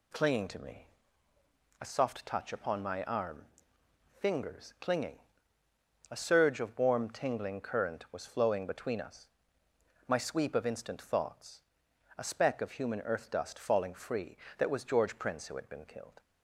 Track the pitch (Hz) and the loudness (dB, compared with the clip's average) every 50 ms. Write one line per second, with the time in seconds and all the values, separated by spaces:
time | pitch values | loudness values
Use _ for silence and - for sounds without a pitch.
0 | _ _ - - 151 151 135 110 98 92 - - 65 65 62 - - _ _ _ | _ _ 0 2 4 4 4 2 0 -4 -8 -10 -12 -12 -14 -16 -20 _ _ _
1 | _ _ _ _ _ _ _ _ _ _ _ _ _ _ _ _ - - - - | _ _ _ _ _ _ _ _ _ _ _ _ _ _ _ _ -12 -4 4 4
2 | 135 120 - - - - - 92 - - - - - 127 107 101 101 101 92 95 | 4 4 4 -10 -8 -4 -4 -4 -2 -4 -10 -6 -2 -2 -2 0 0 -2 -2 -2
3 | - - 117 110 92 87 76 73 - - _ - _ _ _ _ _ _ _ _ | -2 -2 -2 -2 -2 -2 -6 -12 -16 -20 _ -20 _ _ _ _ _ _ _ _
4 | _ _ _ - - 202 185 139 - 85 - - - - - _ - - 180 170 | _ _ _ -2 0 0 0 0 -2 -6 -8 -10 -18 -20 -18 _ -2 0 0 0
5 | 120 80 69 - _ _ _ _ _ _ _ _ _ _ _ _ _ _ _ _ | 0 -4 -8 -14 _ _ _ _ _ _ _ _ _ _ _ _ _ _ _ _
6 | - _ 120 - - - 175 165 160 147 127 120 120 107 110 - 127 127 123 117 | -16 _ -10 -10 0 4 6 8 8 6 4 0 -4 -4 0 2 4 4 4 4
7 | 117 110 113 - 143 135 120 110 101 98 98 98 - - - 117 98 87 82 80 | 0 -2 -6 -6 -4 -4 -2 -2 -4 -4 -4 -6 -6 -2 0 0 0 0 -2 -10
8 | - _ - 90 - - - 123 117 113 107 98 95 90 - - - 131 120 104 | -14 _ -12 -14 -14 -8 0 2 4 4 4 2 -2 -6 -6 -6 -4 -4 -4 -4
9 | - - - - - _ _ _ _ _ _ _ _ _ _ _ _ _ _ _ | -4 -10 -14 -20 -20 _ _ _ _ _ _ _ _ _ _ _ _ _ _ _
10 | _ - 127 123 - - - 170 151 139 - 120 107 120 117 - - - 98 - | _ 2 2 2 2 0 0 0 0 4 2 2 2 2 -2 -2 -6 -8 -8 -8
11 | - - - 98 78 73 - _ - - - - _ _ _ _ _ _ _ _ | -4 2 2 2 2 0 -6 _ -20 -20 -20 -20 _ _ _ _ _ _ _ _
12 | _ _ - - - - - - 175 147 120 - 107 95 - - 135 120 110 104 | _ _ -12 -8 -8 -8 0 4 4 4 4 2 -6 -6 -4 -4 -2 -2 -2 -2
13 | - - 113 107 - - - 90 76 - - - - - 113 98 92 92 87 - | 0 -2 -2 -2 -2 -2 -2 -2 -2 -2 -8 -12 2 4 4 4 4 0 -6 -12
14 | - - 123 104 87 - - _ - - - - 127 - 143 120 - - 131 120 | -6 -4 -4 -4 -4 -6 -12 _ -20 -20 -2 -2 0 0 0 -2 -2 2 4 4
15 | 110 98 - _ - 113 85 76 - - 69 65 - _ 71 71 - - - - | 4 4 0 _ -4 -4 -4 -4 -10 -8 -8 -10 -8 _ -14 -14 -14 -14 -14 -14
16 | - - _ - _ _ _ _ | -14 -16 _ -20 _ _ _ _